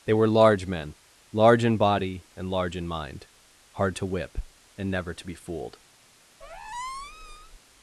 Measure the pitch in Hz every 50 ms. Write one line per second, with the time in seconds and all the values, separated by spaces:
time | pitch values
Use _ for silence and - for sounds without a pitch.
0 | _ - 110 110 110 110 107 113 110 110 107 92 90 90 92 82 76 78 76 _
1 | _ _ _ _ _ _ - 107 110 117 120 117 117 117 113 104 104 101 101 98
2 | 95 95 92 87 - _ _ 92 92 92 92 92 90 90 87 92 85 85 82 80
3 | 76 67 - - - _ _ _ _ _ _ _ _ _ _ - 98 95 90 -
4 | 101 92 92 90 - - _ - - - _ _ _ _ _ - 98 98 95 92
5 | 87 87 82 - - 95 87 - - - 85 78 60 60 - - _ _ _ _
6 | _ _ _ _ _ _ _ _ - 622 659 855 880 880 906 960 1017 1077 1077 1077
7 | 1077 1077 1077 1077 1077 1077 1077 1077 1077 1077 - - _ _ _ _